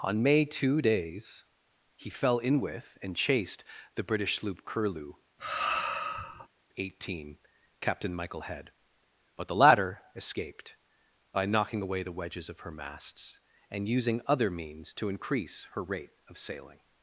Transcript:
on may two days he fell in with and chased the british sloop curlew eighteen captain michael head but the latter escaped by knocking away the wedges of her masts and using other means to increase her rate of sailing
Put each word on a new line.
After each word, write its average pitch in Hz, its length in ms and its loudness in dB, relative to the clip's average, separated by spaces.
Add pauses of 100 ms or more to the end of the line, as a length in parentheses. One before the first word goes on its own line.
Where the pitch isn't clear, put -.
on 107 200 2
may 147 220 8
two 147 360 2
days 98 640 0 (500)
he - 140 -12
fell 123 300 2
in 127 200 4
with 92 440 -6
and 95 120 -6
chased - 480 0 (300)
the - 80 -2
british 101 360 0
sloop 98 280 -4
curlew 82 480 -2 (1600)
eighteen 82 640 -6 (400)
captain 95 340 -2
michael 87 280 -6
head 76 320 -10 (640)
but 87 100 -6
the 87 80 -2
latter 104 460 8 (160)
escaped - 580 -6 (560)
by 98 140 0
knocking 107 360 2
away 95 220 -2
the 87 140 -6
wedges 87 320 -6
of 85 120 -12
her 85 120 -10
masts - 640 -8 (320)
and 101 160 -2
using 117 400 2
other 123 240 4
means 80 440 -8
to 110 120 -2
increase 98 640 -4
her 101 120 -6
rate 87 280 -6 (160)
of 87 100 -10
sailing 71 440 -6 (220)